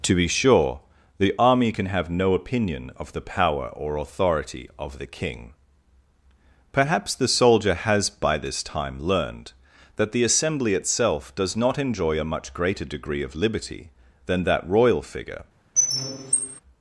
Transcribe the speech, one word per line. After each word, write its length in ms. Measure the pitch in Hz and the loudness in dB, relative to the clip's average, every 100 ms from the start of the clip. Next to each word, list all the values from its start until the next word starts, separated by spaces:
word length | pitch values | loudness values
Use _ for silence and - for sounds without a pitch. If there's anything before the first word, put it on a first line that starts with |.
To 120 | - | 2
be 120 | 90 85 | 2 2
sure, 520 | - 135 104 69 62 _ _ _ _ | 2 6 6 4 -4 _ _ _ _
the 140 | 98 - | 0 4
army 340 | 123 127 117 | 4 4 2
can 180 | - | -2
have 240 | 95 98 85 | -2 -4 -2
no 260 | 87 95 | 0 2
opinion 560 | 92 - 123 101 67 64 - | 0 0 -2 -2 -4 -10 -14
of 160 | 76 | -10
the 80 | 78 | -10
power 480 | - - 87 73 62 | -8 0 0 0 -6
or 280 | - 76 76 | -8 -6 -4
authority 720 | 73 - 92 78 73 65 62 - | -6 0 2 2 -2 -12 -16 -12
of 220 | 73 69 | -12 -10
the 80 | 67 | -14
king. 460 | - 87 60 58 - _ _ _ _ _ _ _ _ _ _ _ | -8 -8 -8 -16 -20 _ _ _ _ _ _ _ _ _ _ _
Perhaps 420 | 139 139 190 - - | 0 0 0 -2 -2
the 120 | 127 | 0
soldier 460 | - 123 113 98 | 4 6 6 4
has 360 | 82 113 104 95 | 0 2 0 0
by 280 | - 73 76 | -2 0 0
this 240 | 69 - | -4 -8
time 400 | - 78 69 67 | -6 -6 -6 -6
learned, 520 | 80 92 65 58 58 _ _ _ - - | 0 0 0 -8 -18 _ _ _ -16 -4
that 160 | 107 | 0
the 120 | 120 | 2
Assembly 500 | 117 - 156 151 117 | 2 2 0 0 2
itself 600 | 92 - - 113 76 - - | 0 0 0 2 0 -4 -4
does 200 | 95 110 | -2 0
not 220 | 123 139 | 0 0
enjoy 420 | 139 104 80 78 | -2 0 0 0
a 60 | 78 | -2
much 260 | 78 - | -6 -8
greater 320 | - 87 101 | -2 -2 -2
degree 380 | 87 73 - 73 | -6 -8 -6 -4
of 120 | 67 78 | -4 -2
liberty 540 | 110 104 - - - _ _ _ - | 0 0 -8 -14 -16 _ _ _ -4
than 180 | 90 | 0
that 240 | 87 80 78 | 2 0 2
royal 340 | 101 120 82 | 4 4 2
figure. 420 | - - - 50 - _ _ - - - 135 135 135 - - - _ _ | -2 -12 -12 -14 -16 _ _ 0 0 -2 -8 -12 -6 -6 -6 -14 _ _